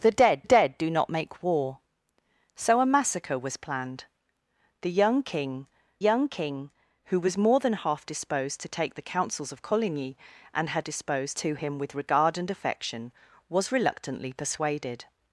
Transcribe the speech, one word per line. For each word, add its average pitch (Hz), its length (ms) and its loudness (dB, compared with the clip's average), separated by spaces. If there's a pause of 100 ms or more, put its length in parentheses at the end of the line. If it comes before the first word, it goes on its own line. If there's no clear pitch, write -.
The 220 80 8
dead 214 380 4
dead 165 380 6
do 160 100 0
not 165 220 0
make - 320 -6
war." 143 380 -2 (720)
So 233 260 4
a 262 60 4
massacre 262 500 0
was 131 200 -6
planned. 131 480 -8 (760)
The 175 100 -2
young 214 320 4
king 135 440 -6 (300)
young 226 300 2
king, 143 420 -6 (360)
who 185 140 0
was 180 160 0
more 220 220 4
than 262 160 2
half 156 320 -2
disposed 143 540 -6
to - 80 -12
take - 260 -4
the - 80 -12
counsels - 500 -4
of - 120 -14
Coligny, 156 520 -2 (380)
and 160 160 -2
had - 180 -4
disposed 143 540 -4
to 156 180 -2
him 143 240 -6
with 139 160 -6
regard 151 420 2
and 180 140 -4
affection, 120 600 -6 (380)
was 185 220 0
reluctantly 143 600 -2
persuaded. 143 760 -6 (260)